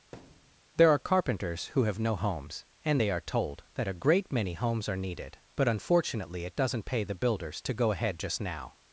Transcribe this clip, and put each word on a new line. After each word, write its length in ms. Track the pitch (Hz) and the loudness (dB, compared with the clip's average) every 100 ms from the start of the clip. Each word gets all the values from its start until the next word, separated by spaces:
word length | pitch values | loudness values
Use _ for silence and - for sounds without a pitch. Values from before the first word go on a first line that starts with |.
| _ - - - _ _ _ - | _ -18 -18 -20 _ _ _ 6
There 120 | 165 | 6
are 100 | 147 | 6
carpenters 680 | - 190 160 104 92 85 - | 4 2 2 -2 -2 -4 -2
who 160 | 139 | 0
have 160 | 110 98 | 2 2
no 180 | 113 98 | 0 0
homes, 480 | 101 82 71 - - _ | 0 -2 -6 -14 -16 _
and 180 | 151 143 | -2 2
they 80 | 107 | 2
are 120 | 90 | 0
told 420 | - 120 82 71 - - | -2 -2 -2 -6 -10 -6
that 100 | 98 | -4
a 80 | |
great 380 | 87 135 185 - | 0 2 2 2
many 220 | 127 95 | -2 -2
homes 340 | 82 117 113 104 | -2 -2 0 -2
are 80 | 95 | -4
needed, 420 | 95 82 69 - _ | -4 -6 -10 -14 _
but 140 | - 127 | -2 0
unfortunately 800 | 110 - 175 - 113 82 87 87 | 0 2 2 2 -6 -4 -6 -4
it 100 | - | -2
doesn't 300 | 131 117 - | -2 -2 -2
pay 180 | 123 | -4
the 100 | 98 | -2
builders 480 | 95 123 101 82 - | -2 0 0 -4 -6
to 120 | - | -6
go 180 | 110 113 | 0 0
ahead 260 | 92 113 85 | 2 -2 -2
just 220 | 95 - | -6 -4
now. 340 | 98 78 65 - _ | -4 -6 -10 -16 _